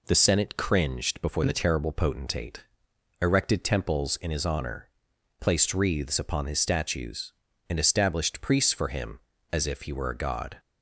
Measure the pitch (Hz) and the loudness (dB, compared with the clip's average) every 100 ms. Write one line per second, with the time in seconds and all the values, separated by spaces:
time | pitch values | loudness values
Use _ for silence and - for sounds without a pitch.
0 | - 101 - 98 104 - - 98 76 64 | 2 4 6 4 2 -4 2 2 2 -2
1 | - - 82 85 76 - 90 80 76 - | -6 -2 -2 0 0 2 2 2 0 0
2 | 80 67 65 - 57 - _ _ _ _ | 0 0 -6 -6 -8 -14 _ _ _ _
3 | _ _ 90 95 - 107 - 98 92 73 | _ _ 4 4 4 0 2 0 2 -2
4 | 71 - 82 76 85 78 62 53 - _ | 0 -4 -4 -2 0 -2 -4 -8 -14 _
5 | _ _ _ _ - 85 - 92 98 78 | _ _ _ _ 0 2 2 2 2 2
6 | 67 - - 76 69 73 - 87 76 - | -2 -4 -2 -2 -2 -2 0 0 0 -6
7 | 58 55 - _ _ _ _ 82 - - | -6 -10 -14 _ _ _ _ 0 2 4
8 | 98 82 - - - 139 - - 71 69 | 2 2 -4 -6 0 2 2 0 -4 -4
9 | 58 - _ _ _ 82 71 65 - 67 | -8 -12 _ _ _ -2 -2 -4 -6 -6
10 | 64 60 71 60 - - _ _ | -4 -4 -4 -4 -8 -14 _ _